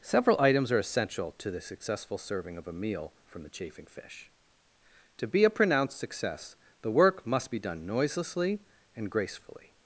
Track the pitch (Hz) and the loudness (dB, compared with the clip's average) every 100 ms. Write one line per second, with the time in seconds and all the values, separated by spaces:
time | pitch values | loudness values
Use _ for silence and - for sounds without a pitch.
0 | - - 123 214 139 135 123 117 - - | 2 4 6 6 6 6 4 2 2 -2
1 | 104 - 85 - 104 90 - - - 104 | -2 -4 -6 -6 -6 -6 -10 -10 -6 -6
2 | - 101 - 98 87 85 85 82 110 92 | -6 -10 -6 -6 -6 -10 -10 -6 -4 -4
3 | 78 _ _ 87 73 - 85 - 76 - | -8 _ _ -16 -14 -10 -10 -12 -16 -16
4 | - - - _ _ _ _ _ _ - | -16 -20 -20 _ _ _ _ _ _ -20
5 | _ - 110 101 107 214 190 139 135 - | _ -8 0 6 6 6 4 4 2 -4
6 | 113 - 98 76 - - _ _ 113 117 | -10 -4 -4 -6 -14 -20 _ _ 0 4
7 | 185 190 113 127 - 113 101 82 85 117 | 4 4 -2 -2 -2 -6 -6 -6 -4 -2
8 | 143 175 165 180 180 208 - _ _ - | 0 -2 -6 -2 -2 -2 -8 _ _ -8
9 | 104 110 92 - - - - _ | -2 0 -2 -6 -16 -20 -20 _